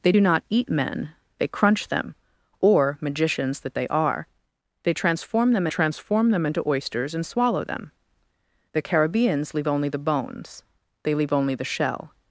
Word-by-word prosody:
They 180 Hz, -, +6 dB
do 205 Hz, +3 st, +6 dB
not 170 Hz, -5 st, +4 dB
eat 240 Hz, +4 st, +1 dB
men, 155 Hz, +1 st, -2 dB, 0.2 s
they -, -, +1 dB
crunch 205 Hz, 0 st, +2 dB
them; -, -, -3 dB, 0.5 s
or, 145 Hz, -8 st, +5 dB
magicians 145 Hz, -2 st, -1 dB
that 135 Hz, -, -8 dB
they 125 Hz, -, -2 dB
are, 155 Hz, 0 st, 0 dB, 0.6 s
they 170 Hz, -, +2 dB
transform 225 Hz, +9 st, +1 dB
them 185 Hz, -7 st, +2 dB
transform 175 Hz, +8 st, +1 dB
them 175 Hz, -7 st, +1 dB
into 150 Hz, 0 st, -2 dB
oysters 135 Hz, 0 st, -2 dB
and 165 Hz, 0 st, -3 dB
swallow 245 Hz, +6 st, +1 dB
them. -, -, -8 dB, 0.8 s
The 155 Hz, -, +1 dB
Caribbeans 155 Hz, +2 st, +1 dB
leave 150 Hz, 0 st, -2 dB
only 145 Hz, 0 st, +1 dB
the 145 Hz, -, -4 dB
bones, 145 Hz, -2 st, -4 dB, 0.4 s
they 150 Hz, -, 0 dB
leave 150 Hz, -1 st, 0 dB
only 135 Hz, -1 st, +1 dB
the -, -, -6 dB
shell. -, -, -3 dB
155 Hz, 165 wpm, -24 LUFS, 145-190 Hz, 0.8 s, They